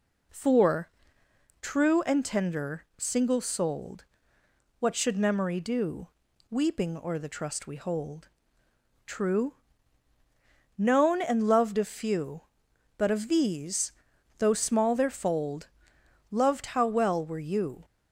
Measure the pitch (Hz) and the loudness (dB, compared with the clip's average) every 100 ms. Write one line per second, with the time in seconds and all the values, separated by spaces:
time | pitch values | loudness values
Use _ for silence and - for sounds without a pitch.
0 | _ _ _ - 277 254 180 156 170 _ | _ _ _ -2 4 6 6 4 -6 _
1 | _ _ _ _ _ _ - 285 302 330 | _ _ _ _ _ _ -4 2 4 4
2 | 302 277 254 214 185 160 143 160 _ _ | 2 0 0 -2 0 -4 -6 -8 _ _
3 | - 247 247 254 - - 165 143 - - | -2 0 2 0 -2 -2 -2 -2 -10 -16
4 | _ _ _ _ _ _ _ _ 233 233 | _ _ _ _ _ _ _ _ -2 0
5 | 247 196 208 202 185 180 175 247 185 - | -2 2 0 2 -2 -2 -2 -2 -2 -6
6 | - _ _ _ _ 226 311 320 170 165 | -14 _ _ _ _ -2 -2 0 -4 -4
7 | 170 160 147 - 151 - - 143 180 170 | -4 -6 -6 -8 -8 -8 -10 -10 -4 -4
8 | 147 151 - _ _ _ _ _ _ _ | -6 -12 -18 _ _ _ _ _ _ _
9 | - - 190 190 262 _ _ _ _ _ | -16 -4 0 2 0 _ _ _ _ _
10 | _ _ _ _ _ _ _ - 208 269 | _ _ _ _ _ _ _ -2 4 6
11 | 311 339 - 226 214 220 233 208 208 - | 4 2 0 0 4 4 4 -2 -4 -6
12 | 220 190 139 151 _ _ _ _ _ - | -2 -2 -2 -10 _ _ _ _ _ -4
13 | 202 214 220 330 247 156 156 185 - _ | 0 0 0 2 2 -2 -6 -6 -6 _
14 | _ _ _ _ 220 220 - 220 226 240 | _ _ _ _ 0 2 0 2 2 2
15 | 269 - 185 160 147 147 - _ _ _ | 0 -2 -2 -2 -2 -6 -12 _ _ _
16 | _ _ _ 208 269 277 - 254 233 220 | _ _ _ 2 2 0 -4 0 2 2
17 | 220 170 156 160 151 208 165 123 - _ | 2 0 -4 -8 -2 -2 -2 -6 -20 _
18 | _ | _